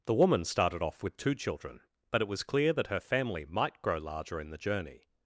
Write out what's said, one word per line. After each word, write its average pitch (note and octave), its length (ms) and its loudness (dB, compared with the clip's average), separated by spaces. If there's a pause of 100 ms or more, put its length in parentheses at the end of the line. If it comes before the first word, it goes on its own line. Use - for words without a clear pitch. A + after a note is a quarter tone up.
The A#2 80 2
woman B2 320 6
started F2 360 2
off E2 220 -4
with F#2+ 140 -4
two C#3 180 0
children, - 460 -6 (280)
but A2+ 120 0
it G#2+ 60 0
was G2+ 160 -4
clear D3 300 2
that C3 140 -2
her G2 120 -2
family A2+ 480 -2
might G#2 340 -2
grow F2 160 0
larger D#2 420 -6
in D#2 100 -8
the D#2 80 -10
journey. G2 460 -4 (220)